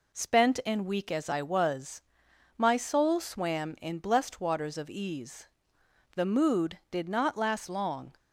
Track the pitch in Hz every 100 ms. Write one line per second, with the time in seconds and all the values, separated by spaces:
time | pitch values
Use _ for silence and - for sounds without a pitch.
0 | _ - - 233 240 254 - 214 190 202
1 | 196 156 151 147 143 185 165 135 135 -
2 | _ _ _ _ _ - 226 240 - 294
3 | 302 339 - - 170 160 156 - 160 170
4 | 190 240 277 - 170 160 151 151 147 202
5 | 196 151 120 - - _ _ _ _ _
6 | _ - 185 226 311 208 160 - _ 180
7 | 170 214 294 214 220 214 - 190 196 139
8 | 131 _ _